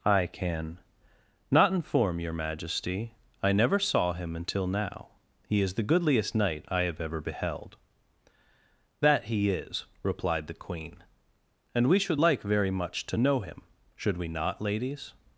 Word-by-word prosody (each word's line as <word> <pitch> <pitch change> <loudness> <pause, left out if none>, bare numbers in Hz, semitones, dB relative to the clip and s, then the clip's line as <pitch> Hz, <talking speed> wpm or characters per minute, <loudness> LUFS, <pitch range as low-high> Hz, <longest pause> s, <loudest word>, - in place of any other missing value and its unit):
"I 100 -3 +5
can 85 -2 -5 0.7
not 160 +7 +8
inform 120 - +1
your 85 -1 -4
majesty. 85 +7 -3 0.3
I 100 - +5
never 115 - +4
saw 90 - +2
him 85 -1 -6
until 90 +3 -2
now. 100 +2 -4 0.4
He 105 -1 +2
is 95 -1 -1
the 115 - -1
goodliest 150 - +3
knight 95 -9 0
I 90 -1 +2
have 85 -3 -3
ever 80 -1 -4
beheld." - - -6 1.2
"That 150 0 +5
he 105 -2 +1
is," 95 - -4 0.2
replied 80 -4 -1
the - - -9
queen; 85 -1 -10 0.7
"and 120 +1 +4
we 185 +7 +6
should 175 -7 +1
like 170 +2 +4
very 100 -1 +2
much 90 -2 -3
to - - -3
know 135 +2 +3
him. 95 - -12 0.3
Should 100 -4 -1
we 85 -2 -4
not, 80 +3 -3
ladies?" 120 +7 -3
100 Hz, 155 wpm, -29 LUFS, 85-115 Hz, 1.2 s, not